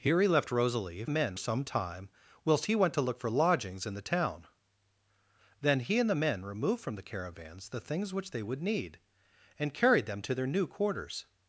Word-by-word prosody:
Here 160 +6 +4
he 200 - +6
left 155 -8 +3
Rosalie 120 -5 0
men 150 -11 0
some 120 +7 -2
time, 95 -5 -4 0.4
whilst 155 -2 +4
he 220 +1 +3
went 190 -4 +4
to 145 - +3
look 125 -2 -1
for 120 -2 -3
lodgings 115 - +2
in 105 - -5
the 100 - -9
town. 170 - 0 1.1
Then 140 -2 +4
he 205 - +1
and 240 -3 +4
the 200 - +3
men 145 -11 0
removed 115 - -2
from - - -4
the 95 - -10
caravans 90 0 -10
the 125 - -6
things 190 - -4
which 195 -1 -4
they 120 - -5
would 130 +9 -5
need, 210 +1 -2 0.6
and 150 -1 -2
carried 250 0 +6
them 100 -2 -6
to 130 - -1
their 130 0 -2
new 180 +4 0
quarters. 205 -1 -3
130 Hz, 205 wpm, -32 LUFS, -, 1.1 s, he